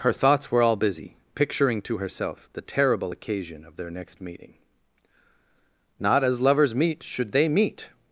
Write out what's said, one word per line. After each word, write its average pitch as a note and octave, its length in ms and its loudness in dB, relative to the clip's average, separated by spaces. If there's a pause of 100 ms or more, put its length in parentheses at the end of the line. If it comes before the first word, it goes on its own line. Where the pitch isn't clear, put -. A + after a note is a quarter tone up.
Her B2 120 2
thoughts C#3 380 2
were A#2+ 120 4
all A2+ 140 2
busy G2 420 -2 (180)
picturing B2+ 460 0
to A2 160 -4
herself F#2 560 -6
the F2 80 -8
terrible A2+ 500 0
occasion F2 540 -6
of D#2+ 140 -18
their F2 120 -8
next F2+ 320 -12
meeting - 320 -14 (1400)
not A2 240 2
as B2+ 180 0
lovers C#3 340 4
meet D3+ 280 0
should A2 300 -4
they D3 160 4
meet! E3+ 420 0 (220)